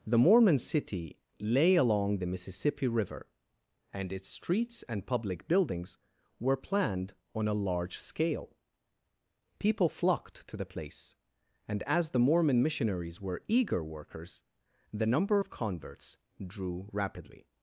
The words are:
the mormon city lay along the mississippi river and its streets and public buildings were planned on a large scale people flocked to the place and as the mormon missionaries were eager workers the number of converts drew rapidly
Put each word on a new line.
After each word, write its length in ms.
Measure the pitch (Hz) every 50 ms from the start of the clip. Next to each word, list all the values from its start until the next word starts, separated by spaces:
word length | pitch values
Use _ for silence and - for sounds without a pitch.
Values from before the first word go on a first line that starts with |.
| _
the 100 | 107 113
mormon 400 | 113 127 165 214 240 233 202 151
city 600 | 127 - - - - - - 104 90 82 78 - _ _ _ _ _
lay 360 | 104 107 117 131 156 180 190
along 420 | 170 135 117 107 104 101 101 104
the 80 | 92 90
mississippi 640 | 90 92 92 - 98 92 - - 147 - - 135
river 400 | 123 117 113 101 - - 67 - _ _ _ _ _ _ _ _ _ _ _ _ _ -
and 180 | 98 98 90
its 160 | 95 95 -
streets 540 | - - - - - 175 220 233 - - - - -
and 160 | 117 101 -
public 420 | - 127 117 113 98 92 85 -
buildings 520 | - 165 196 180 117 92 85 90 - - _ _ _ _ _ _ _ _ _
were 180 | 120 131 135
planned 560 | 135 - - 190 202 185 120 98 92 92 92 - _ _ _ _
on 120 | 113 107
a 60 | 107 107
large 460 | 107 101 95 90 87 87 92 - -
scale 560 | - - - - 160 170 143 87 71 - _ _ _ _ _ _ _ _ _ _ _ _ _ _ _ _ _ _ _ _ _ _
people 300 | - 208 214 - 190 160
flocked 580 | - - - 185 170 - - - _ - -
to 100 | - -
the 80 | 95 95
place 480 | - - 90 78 76 - - - - - _ _ _ _ _ _ _ _ _ _
and 160 | - 107 101 -
as 260 | 131 147 175 170 151
the 100 | - 123
mormon 440 | 120 131 160 175 165 147 131 120 127
missionaries 580 | 156 - - 120 110 95 90 87 85 85 92
were 220 | 101 95 90 - _
eager 360 | - 220 254 240 - 110 87 80
workers 580 | 78 78 76 76 _ - 82 85 90 - - _ _ _ _ _ _ _ _ _ _
the 140 | - 101 110
number 340 | 110 120 151 196 202 214
of 140 | 202 190 -
converts 640 | - - 120 104 92 82 71 69 71 - - - - _ _ _ _ _ 98
drew 420 | 90 98 101 95 90 90 90 98 101
rapidly 560 | - 101 101 95 - 92 87 - - 52 _ _ _ _